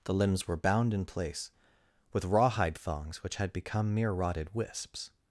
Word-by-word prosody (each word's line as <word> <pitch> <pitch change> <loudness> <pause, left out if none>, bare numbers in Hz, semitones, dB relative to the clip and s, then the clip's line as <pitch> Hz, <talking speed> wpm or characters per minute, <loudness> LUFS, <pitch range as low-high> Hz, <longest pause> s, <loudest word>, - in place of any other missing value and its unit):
The 95 - 0
limbs 95 -1 +3
were 85 - -1
bound 110 +7 +4
in 95 -2 0
place - - -5 0.6
with 100 - -1
rawhide 105 -4 +4
thongs 75 +1 -6
which 95 -1 -4
had 100 -4 -2
become 105 +4 -1
mere 110 0 +2
rotted 90 -4 -2
wisps. - - -5
95 Hz, 170 wpm, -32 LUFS, 90-105 Hz, 0.6 s, bound